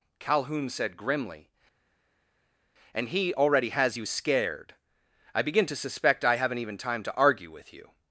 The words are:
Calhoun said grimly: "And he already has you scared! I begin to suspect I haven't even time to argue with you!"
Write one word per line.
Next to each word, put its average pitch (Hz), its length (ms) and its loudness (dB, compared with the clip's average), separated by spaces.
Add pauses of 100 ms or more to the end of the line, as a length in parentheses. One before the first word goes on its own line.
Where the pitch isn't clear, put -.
(180)
Calhoun 143 520 0
said 107 280 -4
grimly: 104 540 -4 (1400)
"And 117 140 -4
he 180 260 -2
already 139 360 4
has 131 280 0
you 110 120 -6
scared! 104 720 -2 (580)
I 113 80 2
begin 156 240 2
to 143 100 -6
suspect - 480 0
I 123 120 4
haven't 123 220 0
even 107 200 -6
time 117 240 -4
to - 140 -8
argue 117 340 4
with 76 240 -18
you!" - 160 -20 (220)